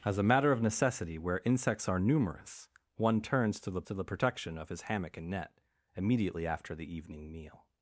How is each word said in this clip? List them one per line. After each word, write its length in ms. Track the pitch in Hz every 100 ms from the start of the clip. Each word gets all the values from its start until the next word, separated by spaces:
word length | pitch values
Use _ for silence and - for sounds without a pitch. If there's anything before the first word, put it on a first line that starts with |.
As 140 | 107 98
a 60 |
matter 280 | 101 131 143
of 120 | 123
necessity, 560 | 113 - 131 - 82 80
where 220 | 87 90
insects 420 | 120 127 - 110 -
are 120 | 92
numerous 680 | 98 151 95 76 - - - _ _
one 260 | - 113 110
turns 380 | - 135 110 101
to 100 | -
the 140 | 90
to 100 | -
the 140 | 95
protection 520 | 90 98 127 - - 80
of 120 | 78
his 140 | 87
hammock 340 | - 107 87 -
and 120 | 82
net 300 | 95 - _ _ _ _ -
immediately 500 | 98 123 95 82 82
after 280 | 80 -
the 160 | 80 80
evening 380 | 85 82 78 76
meal. 380 | 80 78 - _ _